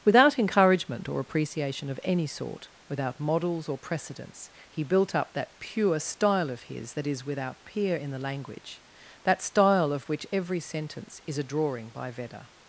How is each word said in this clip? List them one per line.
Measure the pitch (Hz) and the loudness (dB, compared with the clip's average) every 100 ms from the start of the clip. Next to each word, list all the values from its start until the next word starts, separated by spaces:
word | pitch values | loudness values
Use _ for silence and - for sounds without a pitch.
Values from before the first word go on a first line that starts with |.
Without | 220 226 285 269 | 8 8 8 6
encouragement | 202 - 190 185 - 120 - | 2 6 6 6 0 -6 -4
or | 139 | -4
appreciation | 131 156 151 - 143 - 139 | -2 -2 -2 -4 -6 -6 -6
of | 131 | -6
any | 185 180 | -2 0
sort, | 151 - 123 - - - - | -2 -6 -8 -8 -14 -20 -8
without | 139 135 - | -4 -4 -4
models | 151 165 175 170 151 | 0 0 0 -4 -4
or | 135 | -8
precedents | - 160 - 135 - - - - - | -4 -6 -6 -12 -14 -14 -16 -18 -10
he | - | -6
built | 143 190 196 | 2 2 4
up | 156 - | 0 -2
that | 139 127 - | -6 -8 -10
pure | - 220 208 156 | -8 0 2 2
style | - - 208 196 151 | -2 0 2 2 0
of | 123 | -6
his | - 127 117 | -10 -10 -8
that | - 143 | -4 -4
is | 131 | -4
without | 131 139 131 - | -4 -6 -6 -10
peer | - 208 196 170 | -8 -2 0 0
in | 143 | -2
the | 135 | -4
language, | 135 139 135 - - - - - - - | -4 -6 -8 -12 -14 -18 -20 -20 -20 -2
that | - 185 | 0 2
style | - - 196 196 151 | 2 4 6 6 4
of | 143 - | 0 -2
which | 151 - | -4 -2
every | 196 175 180 | -4 -2 -4
sentence | - 156 151 - - - - | -4 -6 -6 -10 -14 -12 -6
is | 143 | -4
a | |
drawing | 131 147 151 123 113 | -2 0 0 -2 -8
by | 120 127 | -8 -8
Vedder. | 120 120 110 123 - | -8 -10 -12 -18 -20